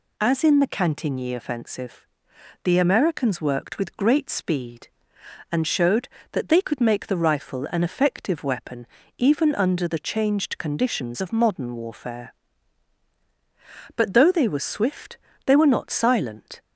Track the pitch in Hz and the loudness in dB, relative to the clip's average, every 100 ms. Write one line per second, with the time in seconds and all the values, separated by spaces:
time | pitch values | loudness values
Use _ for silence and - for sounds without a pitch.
0 | _ _ 220 269 311 285 277 - 175 143 | _ _ 0 2 4 4 2 0 -2 0
1 | 151 131 123 123 - 120 117 - 127 - | -4 -4 -4 -6 -6 -8 -8 -10 -10 -12
2 | _ _ _ _ - - 180 175 175 202 | _ _ _ _ -20 -6 0 2 4 4
3 | 311 - 233 180 151 139 - - 190 - | 2 2 -2 0 0 -2 -4 -6 -6 -2
4 | 202 285 - - - 147 120 120 - _ | 0 0 -2 -10 -4 -4 -4 -14 -20 _
5 | _ _ - - - 165 156 - 175 214 | _ _ -20 -20 -4 -2 -2 2 2 2
6 | - - - 190 180 339 - 294 226 208 | -2 -20 -6 -6 2 2 2 0 2 0
7 | - 180 165 147 - 131 135 170 175 - | -2 0 2 0 -4 -6 -4 -2 -2 0
8 | 294 - - 165 139 123 - 123 120 - | -2 -2 -6 -4 -2 -4 -6 -14 -14 -20
9 | _ - 254 302 302 - 185 180 175 165 | _ 0 2 4 2 2 0 0 -2 -4
10 | - 220 214 202 - - 156 147 247 - | -4 -2 -2 -2 -6 -8 -6 -2 -2 -4
11 | 120 120 - 226 233 - 123 120 113 - | -8 -6 -4 0 0 0 -8 -6 -8 -10
12 | 127 120 120 _ _ _ _ _ _ _ | -12 -10 -14 _ _ _ _ _ _ _
13 | _ _ _ _ _ _ - - - - | _ _ _ _ _ _ -20 -20 -12 -2
14 | 220 208 320 359 233 151 - - 240 - | 2 6 4 4 0 0 -6 -2 -2 -2
15 | - - _ _ - 185 302 156 - - | -20 -20 _ _ 2 6 6 2 -2 -2
16 | 233 240 123 107 _ - _ | 2 2 -2 -8 _ -20 _